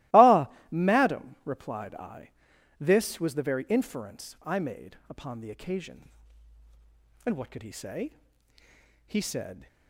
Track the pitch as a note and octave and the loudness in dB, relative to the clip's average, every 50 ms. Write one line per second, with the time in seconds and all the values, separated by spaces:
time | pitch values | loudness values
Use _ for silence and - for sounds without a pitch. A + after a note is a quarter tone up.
0 | _ _ - G3+ B3 B3+ A3 E3+ C3+ - - - - _ D#3+ E3 F3+ F#3+ G#3 C4 | _ _ 10 10 10 10 8 6 4 -2 -8 -20 -14 _ -4 0 2 4 4 4
1 | C#4 G#3+ C#3+ - - B2+ C3+ _ _ D3+ C3 _ - - A#2 G#2+ G#2+ F#2+ - - | 4 2 0 -6 -10 -18 -20 _ _ -8 -8 _ -8 -8 -8 -8 -8 -10 -12 -14
2 | F2+ E2+ - - - - _ _ _ _ _ _ _ _ _ _ D3 D#3 F#3+ A3+ | -16 -16 -16 -18 -20 -20 _ _ _ _ _ _ _ _ _ _ 2 4 4 4
3 | G#3+ - - - E3 D#3+ B2+ D3 C3+ D3 C3+ C3 C3+ - G#3 C4 - - - C3+ | 4 -2 -6 -4 -4 -2 -2 -2 -2 -2 -2 -2 -2 0 0 0 0 -2 -8 -12
4 | G#2+ G2 - - - - - _ - D3+ F3 G3 E3+ C3 G2 - - F#2+ - - | -12 -12 -14 -18 -18 -18 -20 _ -8 -4 -4 -4 -4 -4 -8 -10 -16 -20 -20 -20
5 | _ _ - - - C#3 A#2+ A#2 A2+ G#2+ G#2 - - F3+ F#3 F#3+ D#3 - - - | _ _ -20 -14 -12 -12 -12 -10 -12 -14 -14 -12 -8 -8 -8 -8 -8 -12 -18 -20
6 | - - - - - - - - - - - - - - - _ _ _ _ _ | -20 -20 -20 -20 -20 -20 -20 -20 -20 -20 -20 -20 -20 -20 -20 _ _ _ _ _
7 | _ _ _ _ - B3+ G3+ C3+ A#2 - - - A2 G#2+ - - - G2 G#2+ D#3+ | _ _ _ _ -6 -6 -4 -4 -8 -12 -12 -14 -14 -12 -14 -12 -12 -10 -8 -8
8 | A#3 D#4 - _ _ _ _ _ _ _ _ _ _ _ _ _ _ _ _ _ | -8 -8 -10 _ _ _ _ _ _ _ _ _ _ _ _ _ _ _ _ _
9 | _ _ - G#3+ - - - C3 G2+ F#2+ F#2+ F#2+ - _ _ _ _ | _ _ -6 -4 -4 -4 -8 -8 -10 -10 -14 -18 -20 _ _ _ _